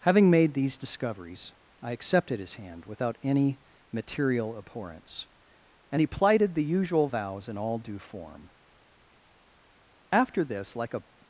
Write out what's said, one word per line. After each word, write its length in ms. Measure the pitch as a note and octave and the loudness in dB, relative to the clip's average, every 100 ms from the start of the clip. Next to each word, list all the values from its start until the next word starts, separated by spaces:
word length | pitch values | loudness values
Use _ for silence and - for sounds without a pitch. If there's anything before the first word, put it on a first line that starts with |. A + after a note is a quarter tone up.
Having 300 | F3+ F#3+ F#3+ | 6 8 8
made 240 | E3+ D#3+ | 8 6
these 220 | C#3 C3+ - | 2 -2 -2
discoveries, 760 | C3 - B2 G2 E2+ F#2 - _ _ _ | -8 -6 -6 -8 -12 -12 -12 _ _ _
I 120 | A#2+ | -10
accepted 480 | A#2+ - F3+ - A#2 | -6 2 2 2 -6
his 160 | F#2 | -6
hand 320 | - F#2+ E2+ | -10 -14 -14
without 340 | E2 G#2+ A#2+ A2+ | -14 -4 -4 -2
any 380 | C3+ C#3 C#3 C3+ _ _ _ | 0 4 2 0 _ _ _
material 640 | A#2 - - C#3 B2 A2 | -8 -6 -2 0 0 -2
abhorrence, 720 | A2+ - A#2+ F#2 D#2+ - - - _ _ _ _ _ _ | -8 -14 -12 -12 -14 -14 -14 -14 _ _ _ _ _ _
and 100 | C#3+ | 0
he 60 | |
plighted 480 | D#3 - G3 G#3+ G#3 | 0 2 4 4 2
the 100 | D#3+ | 0
usual 440 | D3 F3+ F3+ E3 D3 | 0 0 2 0 0
vows 420 | A#2+ G2+ G2 G2+ | -2 -4 -8 -8
in 80 | G2+ | -6
all 220 | A2 A2+ | -4 -4
due 200 | A2+ G2+ | -6 -12
form. 520 | - G2+ D#2+ D2+ D#2 _ _ _ _ _ _ _ _ _ _ _ _ _ _ _ _ | -12 -14 -14 -16 -20 _ _ _ _ _ _ _ _ _ _ _ _ _ _ _ _
After 320 | G3+ B3+ - | 2 2 0
this, 320 | D3 G2+ G2 A#2 | -2 -4 -6 -6
like 180 | A#2 | -6
a 80 | A2 - _ | -6 -10 _